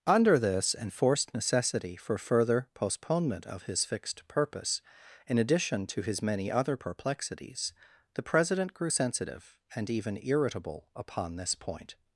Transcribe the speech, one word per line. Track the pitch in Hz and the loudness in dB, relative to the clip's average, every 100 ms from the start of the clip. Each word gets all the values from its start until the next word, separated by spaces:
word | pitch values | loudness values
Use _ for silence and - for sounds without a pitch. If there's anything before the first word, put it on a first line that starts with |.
| - | 4
Under | 214 226 151 | 6 8 6
this | 107 95 - | 6 2 0
enforced | - 104 - 127 139 - | -2 -6 2 4 4 0
necessity | 135 - 127 - 117 90 | -4 2 2 2 -2 -4
for | 90 - 104 | -10 -4 -4
further | - 120 117 120 127 | 2 4 6 2 0
postponement | - 101 - - 165 160 90 | -4 -4 -4 0 0 0 -4
of | - 95 | -8 -10
his | - 95 | -4 -4
fixed | - 110 - - - | -2 -4 -6 -12 -4
purpose, | - 147 95 - - _ - - - - | 0 0 -2 -4 -6 _ -20 -20 -20 0
in | 120 | 2
addition | 113 170 - 107 95 | 4 2 2 -4 -2
to | - | -4
his | 104 98 | -4 -2
many | 107 101 98 | -2 -2 0
other | 117 131 135 | 0 0 -2
perplexities, | 92 - 135 139 - - - 127 - _ - _ _ | -6 -6 -6 -6 -8 -10 -12 -10 -10 _ -20 _ _
the | - | -8
President | - 160 165 190 185 | 2 4 4 0 -2
grew | - 165 | -4 -2
sensitive | - 127 - 87 - - _ _ | 0 0 0 -6 -8 -16 _ _
and | 117 107 | -6 -2
even | 113 107 98 | -2 -2 -4
irritable | - 147 131 98 87 78 _ | 0 2 2 -2 -8 -10 _
upon | - - - 85 85 | -14 -8 -6 -4 -6
this | 90 | -6
point. | - - 80 - - _ | -4 -6 -8 -12 -20 _